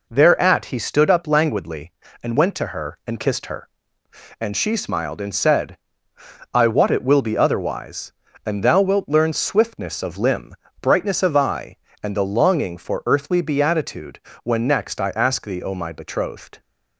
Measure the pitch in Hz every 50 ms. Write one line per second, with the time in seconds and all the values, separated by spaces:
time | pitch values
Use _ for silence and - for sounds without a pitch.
0 | _ _ 113 127 151 170 175 - 160 185 170 - - - 135 117 - - - 147
1 | 151 160 185 170 - 151 147 151 160 156 117 98 80 82 80 76 73 - _ _
2 | _ - - - - 120 113 131 165 202 - - - 95 - 82 76 73 - _
3 | _ - 113 113 - 135 120 - - - 71 - - _ _ _ _ _ _ _
4 | _ _ _ - - - - _ 117 104 101 - - 208 226 - - - 95 85
5 | 82 76 80 80 101 104 98 - - 156 147 117 76 73 92 _ _ _ _ _
6 | _ _ _ _ - - - - - _ - 123 120 117 107 135 190 214 143 101
7 | 117 127 143 143 117 110 107 85 123 151 127 101 90 80 64 57 55 67 - -
8 | - - _ _ _ _ _ - _ 107 104 104 92 120 147 190 196 185 196 202
9 | - - 147 156 160 160 151 - - - - 196 226 226 - - 98 82 - -
10 | - 90 85 95 107 131 120 76 58 57 85 _ _ _ _ - - 131 147 185
11 | - 208 185 - - 175 139 143 139 113 87 65 52 - - _ _ _ _ _
12 | - 104 98 101 98 98 101 113 143 180 190 151 110 90 85 90 - - 101 -
13 | - 120 131 139 - - 180 180 156 143 147 139 143 156 170 165 - - - 82
14 | 78 71 69 - _ - - - _ 120 117 113 117 131 143 113 98 - - -
15 | 101 98 - 110 117 131 131 - - 107 95 90 - 95 98 92 85 82 80 -
16 | 78 - - 110 98 76 55 - - - - - _ _ _ _ _ _ _